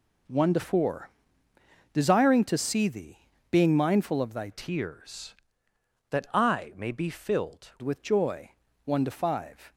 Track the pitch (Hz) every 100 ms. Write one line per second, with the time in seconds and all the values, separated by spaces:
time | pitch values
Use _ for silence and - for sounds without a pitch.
0 | _ _ - 131 160 170 - 185 135 82
1 | - _ _ _ _ _ _ _ _ 151
2 | 143 196 269 254 208 160 - 220 208 113
3 | 78 - _ _ _ 175 170 151 151 202
4 | - 147 120 110 104 - - 175 92 76
5 | - - - _ _ _ _ _ _ _
6 | _ 143 - 190 240 143 90 95 107 120
7 | 170 - - 190 82 - - _ 127 143
8 | - 208 151 82 73 _ _ _ - 143
9 | 127 - 170 131 78 - -